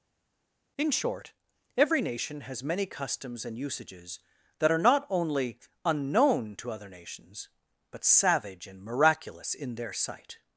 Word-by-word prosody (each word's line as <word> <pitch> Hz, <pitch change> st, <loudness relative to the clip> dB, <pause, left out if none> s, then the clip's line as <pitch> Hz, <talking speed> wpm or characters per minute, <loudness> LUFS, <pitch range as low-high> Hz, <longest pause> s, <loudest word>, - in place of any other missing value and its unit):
In 300 Hz, +2 st, 0 dB
short, 485 Hz, -, -2 dB, 0.4 s
every 305 Hz, +4 st, +4 dB
nation 145 Hz, +5 st, -5 dB
has 130 Hz, -2 st, -8 dB
many 170 Hz, +7 st, -1 dB
customs 130 Hz, -, -6 dB
and 115 Hz, -, -8 dB
usages 95 Hz, -10 st, -8 dB, 0.4 s
that 155 Hz, 0 st, +4 dB
are 165 Hz, 0 st, +1 dB
not 280 Hz, +4 st, +5 dB
only 145 Hz, -, -2 dB, 0.3 s
unknown 155 Hz, -, +2 dB
to 120 Hz, -, -7 dB
other 105 Hz, -2 st, -10 dB
nations, 90 Hz, -2 st, -12 dB, 0.4 s
but -, -, -14 dB
savage 95 Hz, -3 st, +5 dB
and 95 Hz, -1 st, -16 dB
miraculous 155 Hz, +9 st, +1 dB
in 130 Hz, -5 st, -7 dB
their 120 Hz, 0 st, -7 dB
sight. -, -, -5 dB
135 Hz, 135 wpm, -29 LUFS, 115-170 Hz, 0.4 s, not